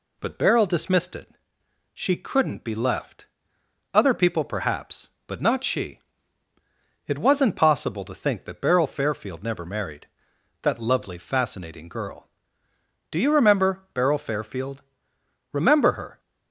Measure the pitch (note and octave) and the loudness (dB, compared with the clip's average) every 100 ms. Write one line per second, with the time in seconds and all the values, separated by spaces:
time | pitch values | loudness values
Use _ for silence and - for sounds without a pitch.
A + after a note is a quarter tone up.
0 | _ _ G2 - D#3+ A#3 G3 F3 - F3+ | _ _ -10 0 2 4 2 0 2 0
1 | - D#2+ - _ _ _ _ _ _ - | 0 -10 -16 _ _ _ _ _ _ -8
2 | - F3+ - C4+ F#3+ G#3+ - A2 B2 F#2+ | -4 -4 0 -2 -2 -4 -6 -2 0 -2
3 | - - - _ _ _ _ _ _ G3+ | -6 -20 -20 _ _ _ _ _ _ 2
4 | B3+ - F3 E3+ C#3 F#2+ B2 F2 - - | 4 4 2 2 -2 -2 -2 -4 -8 -16
5 | - _ - F#2 - E3+ - D#3 E2+ - | -16 _ -10 -4 -2 -2 -4 -4 -6 -10
6 | _ _ _ _ _ _ _ _ _ _ | _ _ _ _ _ _ _ _ _ _
7 | - C#3+ G#3 C#4+ B3+ - D#3 C#3+ - G2+ | -6 0 2 4 2 4 4 4 -2 -6
8 | F#2 - C#3+ A2 - - C#3 F3+ D#3 - | -10 -4 -4 -4 -8 -4 2 2 2 -2
9 | C#3+ D3 G2+ E2 G#2+ G#2+ F2 G#2 F2+ D2 | -2 -2 -8 -6 -6 -6 -6 -6 -6 -10
10 | - _ _ _ _ _ D3 B2 A2+ B2+ | -20 _ _ _ _ _ -2 0 0 0
11 | - F2 - C3 B2 G2 E2+ D#2 E2+ A#2 | -2 -12 -4 -2 -2 -6 -10 -12 -10 -8
12 | G2+ D2+ _ _ _ _ _ _ _ _ | -8 -10 _ _ _ _ _ _ _ _
13 | _ D#3 C4 D4+ A3 G3+ F#3+ F#3 _ - | _ -2 2 4 4 4 2 0 _ 0
14 | C3 D3 - G#2+ A2 B2+ C3+ C3+ _ _ | 0 0 -2 -6 -4 -6 -6 -10 _ _
15 | _ _ _ _ _ C#3 F3+ D4+ G3 A2 | _ _ _ _ _ 0 4 4 4 0
16 | F#2 - _ _ _ | -10 -14 _ _ _